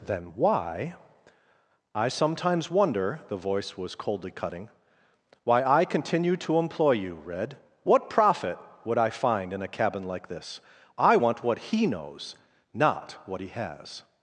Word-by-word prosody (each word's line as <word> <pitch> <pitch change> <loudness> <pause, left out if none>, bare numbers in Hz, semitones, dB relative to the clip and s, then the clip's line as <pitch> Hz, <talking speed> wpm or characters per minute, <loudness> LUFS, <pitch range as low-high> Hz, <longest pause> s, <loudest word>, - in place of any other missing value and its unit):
"Then 85 -6 -6
why" - - 0 1.0
"I - - 0
sometimes 165 +4 0
wonder," 135 - +2
the 105 - -5
voice 100 +1 -4
was 90 -1 -8
coldly 95 -3 -5
cutting, 85 +6 -8 0.7
"why 120 +1 +4
I 135 +6 +6
continue 175 0 0
to 160 -1 0
employ 165 -2 +3
you, 95 -6 -4
Red. 80 - -8 0.3
What - - +5
profit - - +3 0.3
would 115 +1 -1
I 115 -1 +4
find 105 -4 -1
in 100 - -6
a 95 - -5
cabin 100 -3 -2
like 90 -1 -8
this? - - -10 0.4
I - - +7
want 115 0 +3
what 120 - 0
he 220 -1 0
knows, 75 - -7 0.4
not - - +1
what 95 -1 -8
he 95 - -9
has." - - -9
110 Hz, 150 wpm, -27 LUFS, 95-160 Hz, 1.0 s, I